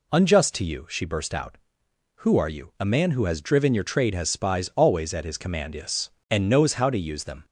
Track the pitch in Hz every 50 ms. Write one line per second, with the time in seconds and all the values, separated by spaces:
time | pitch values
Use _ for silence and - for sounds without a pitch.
0 | _ _ - 165 190 170 202 196 - - - - 101 82 73 65 - - - -
1 | 95 80 82 78 73 - - 73 65 - _ _ _ _ _ _ _ _ _ _
2 | _ _ _ _ - 220 208 113 78 78 78 71 65 - _ _ 98 101 110 143
3 | 175 185 143 127 107 87 82 78 - - 151 143 139 139 123 104 90 - - 147
4 | 131 110 92 87 82 - - - - 98 92 92 92 - _ - 151 156 98 82
5 | 80 80 - 82 76 80 78 - - 92 87 78 71 80 76 71 - - - -
6 | - - _ _ _ _ 110 101 95 98 123 143 156 147 - - 123 139 131 101
7 | 85 78 76 73 - - 69 71 78 _